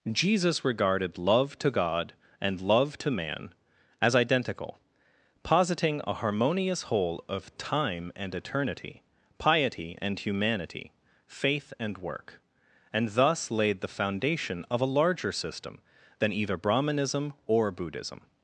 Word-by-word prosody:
Jesus 175 - +3
regarded 95 -8 +1
love 130 +10 +3
to 145 - +2
God 85 - -1 0.3
and 95 -2 -2
love 115 +9 +3
to 150 - -1
man 80 - -4 0.5
as 115 +4 +4
identical, 125 0 +1 0.6
positing 165 -3 +3
a - - 0
harmonious 165 - 0
whole 90 -7 -1
of - - -7
time 85 0 -2
and 95 -1 -7
eternity, 135 +9 -4 0.4
piety 85 +1 +2
and 100 -1 -3
humanity, 105 -3 -2 0.3
faith 140 0 -1
and 105 -5 -5
work, 90 -2 -10 0.5
and 110 +1 +1
thus 130 +5 +3
laid 105 -3 +1
the - - -5
foundation 100 - -2
of 120 0 0
a 130 - +3
larger 145 - +2
system - - -6 0.4
than 110 -1 +2
either 105 -3 -1
Brahmanism 140 - 0
or 110 -2 +3
Buddhism. 90 -4 -8
110 Hz, 125 wpm, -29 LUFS, 95-140 Hz, 0.6 s, as